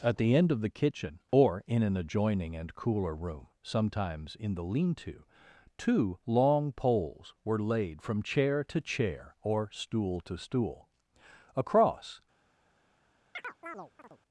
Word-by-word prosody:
At 120 0 +2
the 115 +2 +4
end 170 +2 +6
of 120 - +1
the 110 - -1
kitchen 115 - -2
or 130 0 +5
in 115 -1 +2
an 100 -3 +1
adjoining 90 -1 -1
and 80 0 -10
cooler 95 -9 -2
room, 80 -3 -9
sometimes 100 -9 -3
in 105 -3 -4
the 85 - -7
lean 155 - 0
to, - - -14 0.5
two 100 - +1
long 140 +5 +4
poles 125 -5 -1
were 110 0 0
laid 105 -8 -2
from 110 -3 -2
chair 140 +4 +1
to 165 - -2
chair 145 - -3
or 110 0 -1
stool 95 -7 -3
to 90 +1 -9
stool. 115 +5 -4 0.7
Across 210 +12 +3
110 Hz, 135 wpm, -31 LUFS, 90-130 Hz, 0.7 s, end